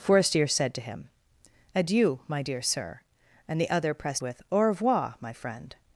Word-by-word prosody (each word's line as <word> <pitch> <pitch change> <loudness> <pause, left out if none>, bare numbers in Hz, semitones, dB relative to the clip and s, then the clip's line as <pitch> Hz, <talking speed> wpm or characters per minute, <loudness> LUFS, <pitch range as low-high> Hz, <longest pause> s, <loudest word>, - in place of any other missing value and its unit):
Forestier 185 -6 +5
said 130 - +2
to - - -7
him: - - -12 0.7
"Adieu, 185 - +3
my 145 -2 -4
dear 135 -3 -5
sir," - - -1 0.5
and 160 +1 -2
the 165 - 0
other 165 -3 +1
pressed 140 -3 -4
with: 125 -1 -8
"Au 195 +2 +3
revoir, 220 +3 +2
my 115 -1 -10
friend." - - -11
160 Hz, 170 wpm, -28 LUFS, 135-195 Hz, 0.7 s, Forestier